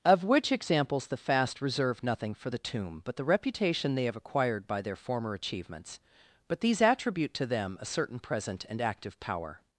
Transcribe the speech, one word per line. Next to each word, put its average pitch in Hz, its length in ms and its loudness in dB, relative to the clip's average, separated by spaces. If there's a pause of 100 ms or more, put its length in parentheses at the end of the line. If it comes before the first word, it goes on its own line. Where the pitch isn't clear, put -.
Of 175 200 8
which 254 280 4
examples 147 560 2
the 131 100 -6
fast 131 440 2
reserve 127 420 0
nothing 113 300 -2
for - 160 -8
the 120 100 -4
tomb 87 460 -6
but - 140 -8
the 135 80 -6
reputation 170 720 0
they 127 100 0
have 117 100 -2
acquired 117 500 -2
by 101 160 -4
their 98 140 -6
former 113 380 -4
achievements, 90 680 -10 (480)
but - 140 -4
these 233 200 2
attribute 214 520 2
to 139 120 -2
them 104 360 -2
a - 40 -10
certain 123 340 -4
present 104 500 -6
and 113 100 -6
active 107 400 -4
power. 82 420 -6 (160)